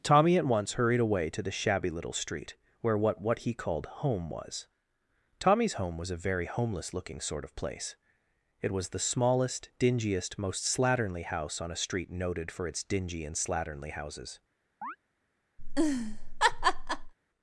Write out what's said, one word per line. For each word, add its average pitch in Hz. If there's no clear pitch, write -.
Tommy 156
at 160
once 107
hurried 120
away 101
to 95
the 98
shabby 92
little 80
street -
where 113
what 104
what 110
he 120
called 80
"home" 92
was. -
Tommy's 214
home 87
was 87
a 90
very 90
homeless 110
looking 85
sort 73
of 69
place. -
It 110
was 95
the 95
smallest, 127
dingiest, 110
most 95
slatternly 117
house 78
on 85
a 80
street -
noted 87
for -
its 78
dingy 87
and 78
slatternly 78
houses. 76